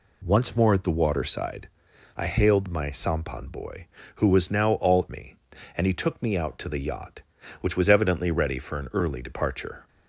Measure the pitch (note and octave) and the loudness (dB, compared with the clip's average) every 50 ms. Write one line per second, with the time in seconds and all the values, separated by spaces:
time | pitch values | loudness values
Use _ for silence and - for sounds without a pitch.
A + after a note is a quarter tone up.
0 | _ _ _ _ F#2+ E2+ G2 A2+ B2 - - A#2 A#2 A2 G2+ F#2 - F#2 D#2+ E2 | _ _ _ _ 0 2 2 2 2 2 2 4 4 4 4 4 2 0 2 2
1 | D#2+ D2+ D2 C#2+ B1 - - - G1+ - - - - - _ _ _ _ _ _ | 2 2 0 -2 -2 -4 -4 -4 -6 -6 -8 -12 -16 -18 _ _ _ _ _ _
2 | - _ _ - - F2 - - G2+ G#2+ G#2 G2+ G2 F#2 E2+ D#2+ D2 C#2+ C#2 - | -20 _ _ -6 -6 -2 2 4 4 6 6 4 2 -2 -4 -4 -4 -4 -4 -4
3 | - F#2 D#2+ D#2+ D#2 - - A1 A#1 B1+ - - G1+ - - - - _ _ - | -2 -2 -2 -2 -4 -6 -8 -10 -10 -10 -10 -10 -10 -10 -12 -14 -16 _ _ -20
4 | - - _ - G#2+ G2+ F#2 F#2+ F2 - G#2 G#2 G#2+ A2 G#2+ - - F#2 F#2 F#2 | -20 -20 _ 2 4 6 6 6 4 2 0 0 2 2 0 2 2 4 4 4
5 | F2 - - - - - - _ _ _ - - - - - - F2+ F#2+ F2+ - | 2 -2 -10 -14 -14 -18 -20 _ _ _ -20 -20 -20 -12 -4 -2 0 0 0 0
6 | - E3 - - - A2+ G2+ F2 D#2+ C#2+ - - - - D2 D2 C#2 D2 B1 G#1 | -2 -4 -4 -2 -4 -2 -2 -2 -2 -4 -6 -8 -8 -6 -6 -4 -4 -4 -6 -8
7 | - - _ - _ _ _ _ - - - - - - - F#2 F2 G2 G#2 G#2 | -12 -16 _ -20 _ _ _ _ -20 -20 -14 -6 -4 -2 0 2 6 6 6 6
8 | G#2+ F#2 F2+ - F2+ F2 D#2+ E2 D#2 C2+ C#2 C2 - - D2+ D2 C#2 - - A2 | 6 2 0 0 0 0 0 0 0 0 -2 -6 -8 -8 -8 -8 -8 -4 -2 -2
9 | F2 D#2+ C2+ B1 B1 A#1+ - - D#2 C2+ B1+ - - G1+ - - - _ _ _ | 0 0 -2 -6 -10 -10 -6 -4 -4 -4 -4 -6 -12 -12 -14 -16 -20 _ _ _
10 | _ | _